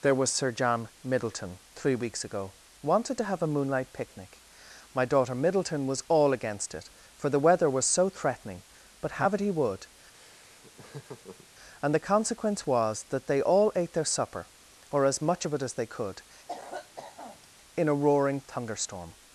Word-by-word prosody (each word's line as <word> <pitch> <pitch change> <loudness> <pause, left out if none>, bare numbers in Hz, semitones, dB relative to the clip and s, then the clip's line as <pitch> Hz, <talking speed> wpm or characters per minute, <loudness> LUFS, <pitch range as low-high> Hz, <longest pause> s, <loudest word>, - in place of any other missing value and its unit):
"There 140 -1 +5
was 130 -2 +2
Sir 135 -2 +1
John 120 -2 0
Middleton 115 -8 -4 0.2
three 140 - 0
weeks 120 -3 -4
ago 95 -1 -8 0.3
wanted 225 - +1
to - - +1
have 190 -4 -3
a 155 -2 0
moonlight 135 -2 -1
picnic; - - -12 0.5
my 130 -1 +3
daughter 130 -1 +2
Middleton 165 -1 0
was 135 -1 -2
all 150 -4 +5
against 110 -4 -4
it, - - -12 0.3
for 145 - -2
the 145 0 +3
weather 165 +3 +6
was 130 -2 +1
so 180 +1 +5
threatening, 105 - -5 0.4
but - - -6
have 195 +2 +3
it 205 - -3
he 205 0 +1
would, 150 - -2 2.0
and 145 +2 +1
the 160 - +3
consequence 210 0 0
was 110 -5 +1
that 135 -1 -4
they 140 -2 +2
all 205 +4 +5
ate 170 -1 -1
their 165 - 0
supper, - - -2 0.4
or 140 -1 +3
as 135 +1 +2
much 175 +3 0
of 155 - -4
it 145 - -2
as 125 -5 -4
they - - -4
could, - - -9 1.5
in 165 -3 +3
a 145 - +4
roaring 140 -1 +3
thunderstorm. 100 -9 -7
140 Hz, 170 wpm, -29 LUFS, 125-170 Hz, 2.0 s, weather